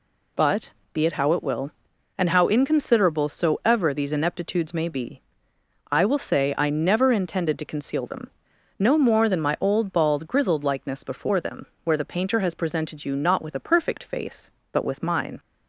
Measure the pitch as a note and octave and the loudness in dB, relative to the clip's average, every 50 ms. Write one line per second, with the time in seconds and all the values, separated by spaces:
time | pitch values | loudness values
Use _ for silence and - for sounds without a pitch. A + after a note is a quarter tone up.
0 | _ _ _ _ _ _ _ - D#3+ C#3+ D3 A2+ - - _ _ _ _ _ D#3 | _ _ _ _ _ _ _ 0 2 2 2 0 -4 -10 _ _ _ _ _ 0
1 | D3+ D#3+ - - C#3+ D3 E3+ - - D3+ B2 A#2+ C3+ D3+ _ _ _ _ _ _ | 0 0 0 0 2 2 2 0 0 -2 -2 -2 -4 -8 _ _ _ _ _ _
2 | _ _ _ - F#3+ E3+ - F#3 F3+ - G#3 A#3+ C4+ - D#4 D4+ - - B3 G#3+ | _ _ _ -2 0 2 4 4 4 4 4 2 2 2 2 0 2 2 2 4
3 | G3+ F3 D#3 D#3+ D3 C#3+ - - - D#3+ D3+ - - A3+ A#3+ A3 F#3 D3+ C#3 D3 | 4 2 2 0 -2 -2 -2 0 0 0 0 2 2 0 2 2 2 -2 0 -2
4 | C#3+ C#3 D3+ D3 D3+ F3 - - E3+ - - F3 D#3+ D#3 E3+ E3 D#3+ E3+ D3+ C3+ | -2 -2 -2 0 0 -2 -2 -4 -10 -4 -2 -2 -2 -2 -4 -4 -4 -2 -4 -6
5 | B2 - C3+ - _ _ _ _ _ _ _ _ _ _ _ _ _ _ D3+ D3+ | -6 -6 -10 -16 _ _ _ _ _ _ _ _ _ _ _ _ _ _ 2 2
6 | F#3 G#3+ C#4 C#4+ - - E3+ C#3+ C#3 C#3+ - - D3 D3 D3 D3+ D#3+ F3+ G#3 A3+ | 2 2 2 -2 0 0 0 2 2 0 0 0 0 0 0 0 2 2 2 4
7 | C4 C4 A#3+ G#3 F#3 - - F#3+ F3 D#3 D3 C#3+ D3 - - D3 - - - C#3 | 4 2 2 2 0 -2 -2 -2 0 0 -2 -4 -6 -6 -6 -6 -6 -4 -4 -4
8 | B2 - - - - - _ _ _ _ _ _ _ _ _ _ G3 A3+ D4 D#4+ | -4 -4 -8 -10 -10 -14 _ _ _ _ _ _ _ _ _ _ 2 2 4 4
9 | C#4+ A#3+ A3 A3 A3+ A3 G3 E3 D#3 C#3+ D3+ - - G3 G#3 A3 A3 G3 - F3 | 4 4 4 4 4 2 2 0 0 0 0 0 0 0 2 0 0 0 0 2
10 | D#3 D3+ D3 C#3+ D#3+ - - C#4+ C4+ G#3 E3 D3 C#3+ C#3 C#3 C#3 _ C#3 C3+ - | 2 2 2 0 -2 -2 0 0 2 2 0 0 0 -2 -2 -2 _ -6 -8 -6
11 | - - B2+ - - - G3+ F3+ - - - - - _ _ _ _ E3 D#3 C#3+ | -6 -10 -10 -6 -2 0 0 0 -2 -4 -10 -12 -16 _ _ _ _ -2 0 0
12 | - - - F3 F#3 G3 - A3 F#3+ F3+ - - E3+ D#3+ - E3 D#3+ D#3 D#3 D3 | -2 -4 -4 -4 -2 0 0 0 0 0 -2 -2 -4 -2 -2 -2 -4 -4 -8 -8
13 | - C#3+ C#3 C#3 C#3+ E3+ F#3 - - D3+ - C#3 _ - E4 E4+ - - - - | -6 -4 -4 0 2 2 0 0 -2 -6 -8 -8 _ 2 2 2 2 -2 -6 -6
14 | - _ - - - - - - - - _ _ _ _ - - - - C3+ - | -8 _ -8 -6 -6 -8 -12 -14 -20 -20 _ _ _ _ -4 -2 -2 -2 -4 -4
15 | - E3+ E3+ D3+ - - - - _ _ _ _ _ | -4 -2 -2 -2 -4 -6 -10 -14 _ _ _ _ _